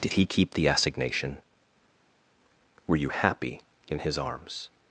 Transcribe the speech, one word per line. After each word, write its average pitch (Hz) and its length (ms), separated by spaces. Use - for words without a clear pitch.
Did 107 120
he 95 120
keep - 300
the 80 100
assignation? 67 720
Were 80 140
you 69 80
happy - 560
in 73 120
his 73 180
arms? 65 540